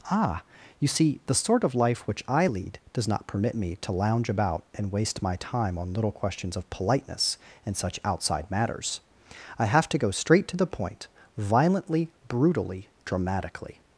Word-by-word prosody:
Ah, - - +1 0.4
you 145 - +3
see, 150 0 +3
the 135 - +2
sort 235 +1 +4
of 135 - +2
life 120 -1 +2
which 105 - -3
I 160 +9 +4
lead 95 - -3
does - - -1
not - - -2
permit 100 +2 -1
me 90 -7 -3
to 105 - -6
lounge 110 +6 +1
about 100 -6 0
and 100 -2 -5
waste 105 +1 -1
my 90 -1 0
time 105 -3 -2
on 90 +1 -6
little 110 0 0
questions 95 -3 -5
of 90 0 -7
politeness - - +1 0.3
and - - -4
such - - -3
outside - - 0
matters. - - -2 0.6
I 115 - +2
have 155 +9 +5
to 160 - +1
go 105 -6 +1
straight 160 - +5
to 180 - -4
the 185 -1 +3
point, - - -7 0.3
violently, 160 - +3 0.2
brutally, 120 - +1 0.2
dramatically. 90 0 -4
110 Hz, 175 wpm, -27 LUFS, 95-150 Hz, 0.6 s, have